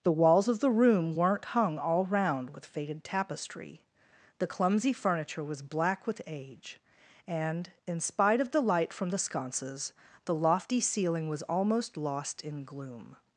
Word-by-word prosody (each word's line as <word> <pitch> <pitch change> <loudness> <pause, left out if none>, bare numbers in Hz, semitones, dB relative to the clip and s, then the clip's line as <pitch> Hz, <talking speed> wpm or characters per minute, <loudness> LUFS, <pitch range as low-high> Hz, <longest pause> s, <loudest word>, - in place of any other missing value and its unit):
The 180 - +5
walls 165 +5 +6
of 240 -3 +2
the 275 - +4
room 220 -9 +5
weren't 180 +5 +2
hung 215 -10 +1
all 170 +3 +1
round 180 -10 0
with - - -16
faded 155 0 -8
tapestry; 195 0 -6 0.6
the - - 0
clumsy 210 +8 +2
furniture 170 -8 -2
was 145 -1 -7
black 165 +7 -1
with 225 -2 -4
age; 135 -5 -12 0.5
and, 165 +2 -3 0.2
in 175 -2 -4
spite 205 +7 +3
of 270 -2 -1
the 305 -1 +3
light 175 -8 +1
from 190 -3 -4
the 200 - -1
sconces, 135 -3 -4 0.3
the 175 - 0
lofty 170 +10 +2
ceiling 165 -8 0
was 155 +1 -4
almost 215 +4 0
lost 145 -1 -4
in 150 -2 -9
gloom. 135 -4 -14
170 Hz, 160 wpm, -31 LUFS, 150-200 Hz, 0.6 s, walls